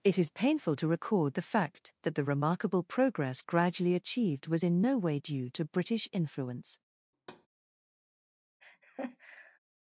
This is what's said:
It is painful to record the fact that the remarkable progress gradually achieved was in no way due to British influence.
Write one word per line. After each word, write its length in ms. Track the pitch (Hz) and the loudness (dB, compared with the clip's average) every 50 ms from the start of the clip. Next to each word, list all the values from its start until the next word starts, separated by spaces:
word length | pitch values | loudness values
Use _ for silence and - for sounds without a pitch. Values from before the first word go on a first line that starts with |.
| _ | _
It 140 | 202 175 | 4 4
is 140 | 190 170 - | 4 0 0
painful 440 | _ - 196 277 311 208 - 175 147 | _ 0 2 2 2 2 0 -2 0
to 100 | - 165 | 0 2
record 480 | 156 165 170 - - 226 190 156 143 - | 0 0 0 0 0 2 2 2 2 0
the 120 | - - | -2 -6
fact 460 | - - 220 170 - _ - _ - _ _ | 0 0 0 0 0 _ -14 _ -20 _ _
that 140 | - 170 160 | -4 -2 -2
the 80 | - 139 | 0 0
remarkable 580 | 139 143 143 147 156 180 - - 185 - 180 | 0 0 2 2 2 0 0 0 0 0 0
progress 640 | 175 - - - 262 269 - - 143 131 131 - - | 0 0 0 0 0 2 2 -2 -2 -2 -2 -6 -4
gradually 500 | - 170 170 175 180 175 - 180 180 180 | 0 2 2 2 2 2 0 0 2 2
achieved 540 | 180 _ - - 247 233 185 143 135 - | 0 _ -4 -2 0 0 0 0 -2 -2
was 180 | 160 165 165 180 | -2 0 0 2
in 180 | 175 170 175 | 2 2 2
no 160 | 196 254 277 | 2 2 2
way 220 | 240 180 165 147 | 0 0 0 -2
due 340 | 143 - - 147 135 123 123 | -2 -2 -4 -4 -4 -4 -6
to 120 | - - 160 | -4 -6 -6
British 460 | 156 - 180 170 - 233 214 - - | -2 -2 -4 -2 0 -2 -2 -4 -4
influence. 680 | - 190 165 143 - - 131 123 123 123 - - - - _ _ _ _ _ _ _ _ _ - - _ _ _ _ _ _ _ _ _ _ _ _ _ _ _ _ _ _ _ _ _ _ _ _ _ - - - _ _ - _ - 254 247 - _ - - - - - - _ _ _ _ _ _ | -2 -2 -2 -2 -2 -6 -6 -6 -8 -10 -10 -12 -14 -14 _ _ _ _ _ _ _ _ _ -20 -20 _ _ _ _ _ _ _ _ _ _ _ _ _ _ _ _ _ _ _ _ _ _ _ _ _ -20 -20 -20 _ _ -18 _ -10 -10 -10 -10 _ -20 -20 -20 -20 -20 -20 _ _ _ _ _ _